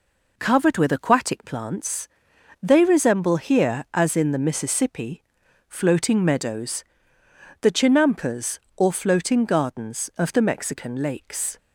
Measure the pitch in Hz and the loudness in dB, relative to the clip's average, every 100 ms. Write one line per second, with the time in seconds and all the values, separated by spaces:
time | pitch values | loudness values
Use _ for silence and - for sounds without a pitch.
0 | _ _ _ _ - 262 311 233 147 139 | _ _ _ _ 0 2 2 2 0 0
1 | - 247 - - - 120 113 190 - - | 2 2 2 -8 -8 -8 -6 -8 -8 -10
2 | - _ _ _ _ _ 180 302 349 339 | -12 _ _ _ _ _ 4 4 6 4
3 | 247 196 180 170 - 269 139 120 - 180 | 4 2 0 -2 0 2 2 -2 -4 0
4 | 170 165 151 139 147 147 147 - 262 - | 0 2 0 0 -2 -2 -6 -2 -2 -4
5 | 117 175 _ _ _ _ _ - 185 170 | -10 -12 _ _ _ _ _ -2 2 2
6 | - 220 175 139 120 110 120 - _ _ | 2 2 2 0 -4 -6 -8 -10 _ _
7 | _ _ _ _ - - 220 - 262 277 | _ _ _ _ -20 -2 0 2 2 4
8 | 302 214 131 120 - - _ - 185 180 | 2 0 -6 -6 -10 -10 _ 0 0 0
9 | 196 185 - 247 226 165 131 123 110 - | 0 0 2 0 2 0 0 -6 -12 -10
10 | - - 170 - 214 - - - 120 127 | -10 -4 0 2 0 -2 -8 -10 -8 -6
11 | 147 131 _ - - - _ | -6 -8 _ -8 -8 -10 _